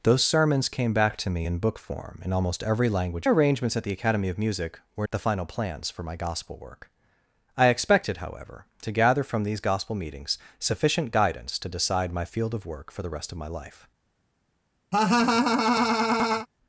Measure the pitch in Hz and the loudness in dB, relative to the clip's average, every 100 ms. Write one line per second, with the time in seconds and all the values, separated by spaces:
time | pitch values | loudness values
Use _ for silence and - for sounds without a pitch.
0 | 113 127 - 160 156 139 - - 120 110 | 6 4 4 4 4 2 0 -2 0 4
1 | 107 - 101 87 82 85 110 - - - | 2 2 -4 -2 -2 0 0 -2 -10 -10
2 | - - 90 92 90 87 110 110 123 98 | -10 -8 -2 0 0 -2 -2 0 2 2
3 | 90 85 269 185 143 139 120 117 101 95 | -2 -2 2 4 4 2 0 -2 -4 -2
4 | 113 107 95 90 110 95 82 - _ - | 0 0 0 0 -2 -2 -6 -8 _ -6
5 | 104 104 113 101 85 - 104 76 - - | -4 -2 0 0 -4 -4 -6 -6 -10 -8
6 | 82 82 85 85 - 73 65 69 - _ | -8 -6 -6 -6 -10 -14 -14 -18 -20 _
7 | _ _ _ _ _ - 127 120 - 202 | _ _ _ _ _ 2 2 2 4 2
8 | - 92 87 - - - - _ - 107 | 2 -6 -8 -10 -14 -18 -20 _ -4 4
9 | 117 131 139 113 104 107 104 95 - 107 | 4 4 0 -2 -2 -2 0 -2 -2 -6
10 | 80 71 73 - - _ - 113 151 - | -6 -10 -6 -8 -8 _ -4 2 2 2
11 | 127 107 98 62 - - 90 87 - 92 | 0 2 2 0 -8 -8 -6 -4 0 0
12 | 90 87 85 113 113 113 92 73 - - | 0 -4 -4 -4 -4 -4 -6 -10 -10 -10
13 | 87 78 - 85 78 82 - - - _ | -8 -8 -8 -10 -8 -8 -10 -20 -20 _
14 | _ _ _ _ _ _ _ _ _ 202 | _ _ _ _ _ _ _ _ _ 0
15 | 208 240 240 233 240 226 226 226 233 226 | 4 4 4 4 4 2 2 2 2 2
16 | 226 226 226 226 233 _ | 2 2 2 0 -4 _